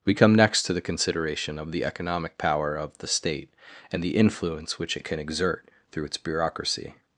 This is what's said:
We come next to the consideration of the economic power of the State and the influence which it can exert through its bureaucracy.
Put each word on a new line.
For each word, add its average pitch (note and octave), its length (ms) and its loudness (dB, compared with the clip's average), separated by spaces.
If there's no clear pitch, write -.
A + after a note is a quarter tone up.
We G2 100 2
come G#2+ 220 8
next A2 280 6
to - 100 -2
the F2 80 -2
consideration D#2+ 760 -2
of D#2 120 -8
the D#2+ 140 -2
economic E2+ 520 -4
power D2+ 380 0
of D2+ 220 -8
the - 100 -10
State - 420 -4
and F2+ 120 -2
the F2+ 120 -2
influence E2+ 640 2
which - 180 -4
it - 60 -10
can D#2+ 160 -4
exert D#2 500 -2
through D#2 140 -4
its - 120 -8
bureaucracy. - 800 -4